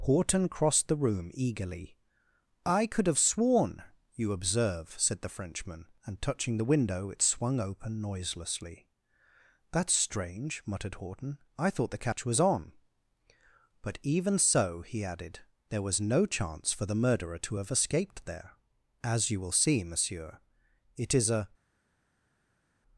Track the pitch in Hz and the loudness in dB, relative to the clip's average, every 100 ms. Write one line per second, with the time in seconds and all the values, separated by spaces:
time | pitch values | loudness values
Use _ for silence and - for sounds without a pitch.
0 | - 143 180 190 180 - 156 - - 156 | 4 4 4 2 0 2 2 2 2 2
1 | 131 98 85 - 127 104 92 87 85 - | 2 0 -4 -2 -2 -2 -6 -6 -12 -16
2 | _ _ _ _ _ _ - 185 226 - | _ _ _ _ _ _ 0 2 2 2
3 | 180 143 - - 240 247 110 - - - | 4 4 4 4 6 6 4 -2 -16 -20
4 | _ - 110 98 95 113 113 85 80 - | _ -4 -2 0 2 2 2 0 -8 -2
5 | - 95 92 - 90 - 92 82 82 _ | 0 0 -8 -8 -10 -8 -10 -12 -14 _
6 | - 95 - - - 113 113 151 110 92 | -12 -4 -4 -2 -2 0 4 4 4 0
7 | 98 - - - 120 135 98 98 110 110 | -6 0 0 2 0 0 -2 -6 -6 -4
8 | 104 95 87 87 82 - 87 82 _ _ | -4 -4 -6 -8 -6 -6 -8 -14 _ _
9 | _ _ _ _ _ _ _ 165 - - | _ _ _ _ _ _ _ -2 2 2
10 | - 107 90 95 151 - - 98 101 - | 2 -2 -4 -6 -6 -6 -4 -4 -4 -8
11 | 90 95 135 143 _ - 180 - 117 - | -10 -8 -8 -10 _ -2 -2 0 -2 -2
12 | 123 107 123 117 185 123 90 - _ _ | -4 -2 0 4 4 2 -4 -20 _ _
13 | _ _ _ _ _ _ _ _ 110 - | _ _ _ _ _ _ _ _ -8 -4
14 | 139 165 185 196 - 143 95 85 85 110 | 0 2 2 2 4 4 2 -2 -8 -6
15 | 98 82 85 - - _ _ 107 98 92 | -4 -6 -10 -14 -20 _ _ -4 -2 0
16 | 104 131 208 - 87 78 - - 98 107 | 2 2 2 0 -4 -4 -6 -4 -2 2
17 | 123 117 85 85 - 101 98 - - 147 | 2 2 -2 -8 -6 -6 -2 -2 2 0
18 | 196 - - 85 - - _ _ _ _ | -2 -10 -12 -12 -12 -20 _ _ _ _
19 | 113 117 - 101 92 - - 135 85 85 | -2 0 0 -2 0 2 4 2 0 -2
20 | - 87 80 - _ _ _ _ _ - | -2 -4 -10 -16 _ _ _ _ _ -8
21 | 117 139 110 110 101 - _ _ _ _ | 2 4 4 0 -2 -12 _ _ _ _
22 | _ _ _ _ _ _ _ _ _ | _ _ _ _ _ _ _ _ _